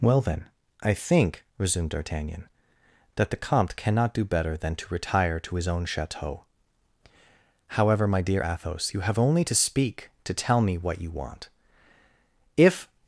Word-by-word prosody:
"Well, 125 +2 +6
then, 90 -12 -4 0.3
I 105 -1 +2
think," 170 - +2
resumed 90 -5 0
D'Artagnan, 80 +4 -7 0.7
"that - - +2
the - - -4
comte - - +1
cannot 115 +2 0
do 110 - 0
better 80 -4 -1
than 80 +1 -5
to 85 - -9
retire 85 -1 0
to 90 - -7
his 85 0 -3
own 85 0 -2
chateau. 80 0 -6 1.3
However, 105 0 +4
my 95 -2 +1
dear 95 +2 0
Athos, 85 +2 -4
you 100 - -2
have 110 +3 -1
only 150 +8 +4
to 120 - -2
speak, 130 +1 +2
to - - -5
tell 120 -1 +2
me 95 -5 +1
what 85 -1 -5
you 85 -1 -8
want. 85 - -11 1.1
If - - +7
95 Hz, 160 wpm, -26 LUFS, 85-110 Hz, 1.3 s, If